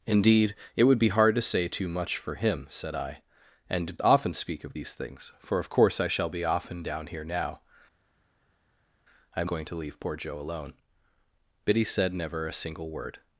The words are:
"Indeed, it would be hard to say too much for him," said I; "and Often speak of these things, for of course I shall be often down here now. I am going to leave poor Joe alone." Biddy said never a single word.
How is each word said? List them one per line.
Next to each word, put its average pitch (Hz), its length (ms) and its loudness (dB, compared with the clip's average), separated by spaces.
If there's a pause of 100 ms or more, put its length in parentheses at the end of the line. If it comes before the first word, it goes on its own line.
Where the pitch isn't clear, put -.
"Indeed, 107 500 6 (200)
it 113 100 6
would 131 140 6
be 110 100 4
hard 107 260 6
to 120 60 2
say 90 260 0
too 92 200 -4
much 85 300 -4
for - 180 -8
him," 82 340 0
said 78 260 -6
I; 71 260 -6 (480)
"and 87 320 -4
Often 117 320 4
speak - 300 -6
of 69 120 -14
these 73 220 -10
things, - 460 -12
for - 180 -2
of 85 100 -4
course - 320 4
I 87 80 0
shall 85 200 -2
be 85 160 -4
often 85 380 -2
down 80 260 -6
here 80 160 -8
now. 82 360 -4 (1800)
I 90 60 -2
am 85 80 -2
going 80 180 -4
to 87 100 -10
leave 78 240 -8
poor 80 160 -4
Joe 73 240 -8
alone." 73 340 -8 (920)
Biddy 110 200 4
said 92 280 0
never 82 320 -4
a 80 80 -4
single 82 360 -6
word. 69 300 -10 (200)